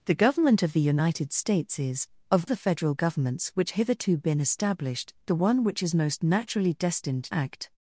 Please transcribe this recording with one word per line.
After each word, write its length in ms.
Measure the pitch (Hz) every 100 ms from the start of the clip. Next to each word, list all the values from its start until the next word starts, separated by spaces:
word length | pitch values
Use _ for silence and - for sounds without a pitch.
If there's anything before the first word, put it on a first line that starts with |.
The 100 | -
Government 480 | 165 226 294 311 214
of 100 | 165
the 60 | 156
United 520 | 147 147 160 - 143
States 460 | - - 196 - -
is, 300 | 135 131 - - _
of 160 | 190
the 140 | 165 254
federal 360 | 196 165 156
governments 580 | 143 165 - 127 123 -
which 180 | 190 175
hitherto 460 | 196 226 240 - 160
been 220 | 156 147
established, 720 | 139 - 202 190 135 123 - _
the 100 | -
one 300 | 165 190 254
which 180 | 214 196
is 100 | 175
most 300 | 165 151 -
naturally 520 | 160 190 233 214 185
destined 500 | 160 175 - 143 131 -
act. 380 | 165 131 - - _